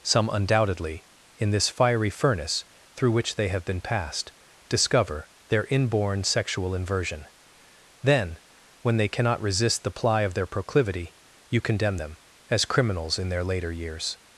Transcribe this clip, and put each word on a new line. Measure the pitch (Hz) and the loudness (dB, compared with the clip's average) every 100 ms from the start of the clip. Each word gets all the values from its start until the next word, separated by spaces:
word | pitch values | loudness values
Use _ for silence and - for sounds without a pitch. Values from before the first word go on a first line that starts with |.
Some | - 120 110 | 2 2 2
undoubtedly, | 107 95 110 104 90 82 78 - - - - | 0 4 4 4 0 -4 -8 -14 -20 -20 -4
in | 107 | 0
this | 104 - | 2 0
fiery | - 123 117 107 | 2 2 4 0
furnace | - 147 95 82 - - - - | 2 0 0 -2 -6 -6 -20 -20
through | - 127 | 0 2
which | 113 - | 2 0
they | - 101 | -2 -2
have | 95 | -2
been | 92 92 | -2 -4
passed, | - 107 78 - - - - - - | -2 -4 -4 -8 -10 -16 -20 -20 -4
discover | 120 - 135 95 76 - - - | 0 4 2 2 -4 -10 -20 -2
their | 110 | -2
inborn | - 139 127 107 101 98 | 2 0 2 2 0 0
sexual | 95 117 101 - 92 | 0 -2 -2 -4 -2
inversion. | 92 90 95 85 78 73 - - - - - - - | -4 -2 -2 -2 -8 -14 -20 -20 -20 -20 -20 -20 -2
Then, | 127 143 90 82 - - - - | 2 2 2 -8 -18 -20 -20 -4
when | 120 113 | 0 2
they | 104 | 2
cannot | - 120 120 | 2 0 0
resist | 107 95 113 - | 0 2 2 0
the | - | -4
ply | - 120 110 | 0 0 2
of | 104 | 0
their | 95 92 | -2 -4
proclivity, | 101 - 147 107 90 85 - - - - | -4 0 2 2 -2 -8 -14 -20 -20 -2
you | 117 | -2
condemn | - 104 104 | 0 0 0
them | 92 76 78 - - - | -2 -6 -12 -20 -20 -2
as | 113 | -2
criminals | - - 120 92 80 80 | 2 2 2 -2 -4 -4
in | 92 | -2
their | 90 | -2
later | 90 92 87 | 0 -2 -4
years. | 85 82 80 - - - | -6 -8 -8 -8 -10 -18